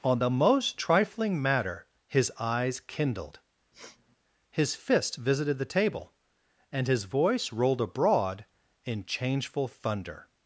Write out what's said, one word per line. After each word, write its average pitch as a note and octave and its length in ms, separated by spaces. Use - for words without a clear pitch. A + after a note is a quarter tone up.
On B2+ 180
the B2 100
most F3+ 480
trifling G3 640
matter B2 480
his C3 320
eyes A#2+ 400
kindled, G2+ 640
his - 260
fist - 400
visited C#3 440
the C3+ 120
table, - 400
and C3+ 140
his A#2+ 180
voice D#3+ 480
rolled B2 260
abroad G#2+ 640
in G#2+ 220
changeful C3 640
thunder. F#2+ 580